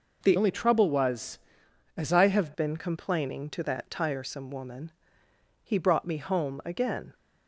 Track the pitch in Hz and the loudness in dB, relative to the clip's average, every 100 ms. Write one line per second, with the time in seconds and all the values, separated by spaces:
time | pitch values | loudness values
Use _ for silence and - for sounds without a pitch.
0 | _ _ 202 175 208 - 233 226 190 139 | _ _ 2 4 2 2 2 4 4 4
1 | 131 120 - - _ _ _ _ _ - | 2 0 -8 -14 _ _ _ _ _ -8
2 | 156 175 196 202 151 143 151 156 180 165 | 2 6 6 4 0 -2 -2 -2 -4 -4
3 | - 170 139 135 147 - 151 131 - - | -2 -2 -2 -4 -8 -6 -4 -4 -6 -4
4 | 160 135 127 143 131 135 127 123 160 _ | -2 -2 -6 -10 -8 -8 -8 -10 -12 _
5 | _ _ _ _ _ _ _ 196 185 165 | _ _ _ _ _ _ _ 2 4 2
6 | - 151 139 185 143 139 - 175 247 143 | 0 -6 -2 -2 -2 -6 -8 -2 -2 -2
7 | 135 _ _ _ | -8 _ _ _